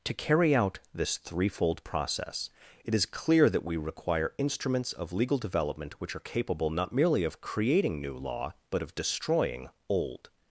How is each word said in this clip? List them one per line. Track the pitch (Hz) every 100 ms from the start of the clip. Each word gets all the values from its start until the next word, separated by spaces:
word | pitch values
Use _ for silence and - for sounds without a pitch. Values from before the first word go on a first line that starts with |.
To | -
carry | 120 - 156 170
out | 135 101 - _
this | 85 80 -
threefold | - 85 95 - 82 82
process, | - 80 73 - - - - _ - -
it | -
is | 110
clear | - - - 160 131
that | 90
we | - 82
require | 76 - - 80 78 -
instruments | 143 - 131 127 123
of | - 85
legal | 90 127 139
development | 104 87 76 69 73 -
which | -
are | -
capable | - 120 120 85 78
not | 80 90
merely | 127 170 127
of | 82 -
creating | - - 110 170 165 78
new | 71 65
law, | 65 60 67 - _
but | 92
of | 80
destroying | - - - - 165 85 64 65 _ _
old. | 98 69 57 - _ _